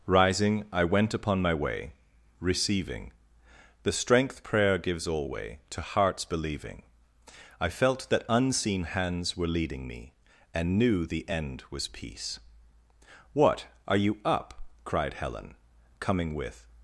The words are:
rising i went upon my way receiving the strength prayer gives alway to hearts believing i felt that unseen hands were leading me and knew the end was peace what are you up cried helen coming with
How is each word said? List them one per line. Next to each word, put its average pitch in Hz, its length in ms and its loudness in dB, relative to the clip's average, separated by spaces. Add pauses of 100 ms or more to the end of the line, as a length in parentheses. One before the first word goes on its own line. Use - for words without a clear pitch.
rising 95 640 4
i 90 100 2
went 98 300 4
upon 98 300 0
my 87 100 2
way 62 400 -4 (460)
receiving 87 720 -2 (720)
the 101 80 0
strength - 520 2
prayer 101 360 2
gives 85 280 -4
alway 64 520 -4 (120)
to - 120 -8
hearts 95 420 2
believing 78 600 -6 (760)
i 90 80 0
felt 131 400 0
that 113 280 2
unseen 120 480 2
hands 87 520 -4
were 85 120 0
leading 73 380 -2
me 60 280 -14 (400)
and 85 240 2
knew 104 280 4
the 80 220 -4
end 73 420 -4
was 69 180 -8
peace - 520 -12 (920)
what 139 320 4 (200)
are 98 120 2
you 101 260 2
up - 380 -4 (240)
cried 76 260 -2
helen 55 440 -8 (420)
coming 87 360 -2
with 69 320 -8 (180)